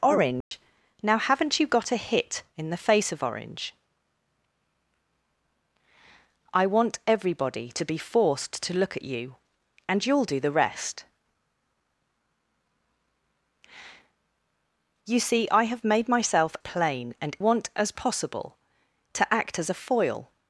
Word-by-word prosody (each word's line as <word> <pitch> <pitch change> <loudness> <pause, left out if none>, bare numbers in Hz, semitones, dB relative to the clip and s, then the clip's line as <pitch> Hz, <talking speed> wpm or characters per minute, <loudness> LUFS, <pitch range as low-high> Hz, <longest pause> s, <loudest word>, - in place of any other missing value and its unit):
Orange, 125 0 +2 0.4
now, 215 +1 +5
haven't 275 +6 +3
you 310 - +3
got 235 -3 +1
a 245 - +2
hit 485 - -1
in 155 0 -7
the 175 - -4
face 210 +1 +3
of 155 -5 -7
orange? - - -6 2.8
I 185 +1 +5
want 225 +3 +2
everybody 135 - 0
to 170 - -3
be 160 0 -3
forced 160 - 0
to 180 0 -2
look 190 0 0
at - - -8
you, 125 -1 -7 0.5
and 190 +3 +1
you'll 275 0 +3
do 140 -8 -2
the 145 +2 0
rest. 155 - 0 4.0
You 240 +2 +2
see 230 -2 +2
I 225 - +7
have 240 +1 -5
made 220 +1 +3
myself 200 -10 +3
plain 130 -9 -3
and 150 -3 -6
want 225 +3 +2
as 210 0 +1
possible, - - -4 0.6
to - - +2
act - - -1
as - - -3
a - - 0
foil. - - -1
205 Hz, 125 wpm, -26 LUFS, 155-235 Hz, 4.0 s, I